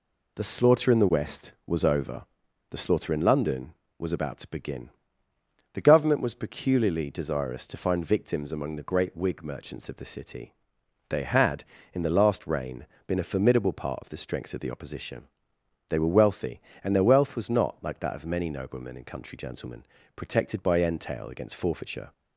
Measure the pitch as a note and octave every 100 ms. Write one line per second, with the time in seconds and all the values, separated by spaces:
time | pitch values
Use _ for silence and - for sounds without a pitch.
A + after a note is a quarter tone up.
0 | _ _ _ - G2+ - B2 B2 - A2+
1 | G2 D#2+ D2 - - _ - E2+ D#2+ D2
2 | C2 A#1+ - _ _ _ _ - - E2
3 | - D2+ F2+ C#3 F2+ C2 C2+ - _ _
4 | E2 D#2+ D2 - - D2+ D2 C2 A#1+ _
5 | _ _ _ _ _ _ _ - D3 D#3
6 | D#3 C#3 B2 - G#2+ - C3+ C3 G#2+ D#2+
7 | C#2+ D#2 D2+ D2 C2+ B1 - - F#2 F2
8 | D#2 G#2 - D#2+ D2 D2+ D2 D2+ - F2+
9 | F#2 D#2+ F#2 E2 D#2 C2+ - A1 - C2+
10 | - - C2+ B1 A1 _ _ _ _ _
11 | _ D2+ C2+ B2 G#2+ C#2 - - - F2+
12 | E2 F2+ G#2 G2+ - D2+ B1+ B1 - _
13 | - F#2 E2+ F#2+ G#2+ A#2+ G2 - C#2+ C2
14 | - D#2 - C#2+ - C#2 B1+ A#1+ C2+ C#2
15 | - B1 B1 _ _ _ _ _ _ D#2
16 | E2 F#2+ G#2+ - B1+ A#1 _ - G2 G2
17 | G2 C3 C#3+ - G#2+ A#2 D#2+ - D#2+ D2
18 | E2 - E2 F2 E2+ C#2+ C2 B1+ B1+ B1+
19 | B1 C2 - - C2 A#1+ B1 A1+ - _
20 | _ - - A#2 - G2+ F#2 F2 E2+ E2
21 | - A#1+ G#1+ B1+ A#1 - F2+ D#2 - -
22 | G#1 _ _